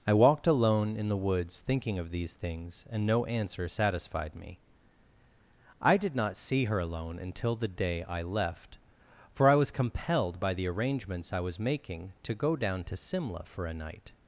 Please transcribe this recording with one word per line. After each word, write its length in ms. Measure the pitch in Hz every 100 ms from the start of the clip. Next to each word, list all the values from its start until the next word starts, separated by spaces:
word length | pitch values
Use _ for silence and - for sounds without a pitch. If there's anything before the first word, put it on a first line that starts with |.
| -
I 60 |
walked 340 | 104 123 151 -
alone 500 | 139 113 107 107 107
in 120 | 104
the 80 | 101
woods 440 | 98 92 85 -
thinking 380 | - 135 120 95
of 120 | 82
these 220 | 87 85
things 520 | - 87 82 87 - -
and 160 | 110
no 200 | 107 113
answer 440 | - 117 101 - 87
satisfied 680 | - 104 90 - 80 78
me. 260 | 82 85 87 _ _ _ _ _ _ _ _ _ _ - -
I 160 | 135 190
did 180 | 196
not 220 | 127 107 -
see 280 | - 127
her 140 | 113 104
alone 400 | 85 82 82 87
until 360 | 90 - 117
the 120 | 113 110
day 360 | 90 92 85
I 180 | - 87
left, 580 | 85 104 87 82 - - - _ _ - -
for 180 | - 135
I 60 |
was 160 | 143 143
compelled 680 | - 120 - - 165 92 90
by 140 | 95
the 140 | 92 90
arrangements 640 | 90 123 135 95 90 85
I 80 | 92
was 200 | 90 85
making 540 | 113 147 - 82 92 -
to 100 | -
go 220 | 107 147
down 280 | 156 107 92
to 120 | 87 95
Simla 460 | - 185 139 82
for 200 | - -
a 80 | 85
night. 400 | 80 78 - - -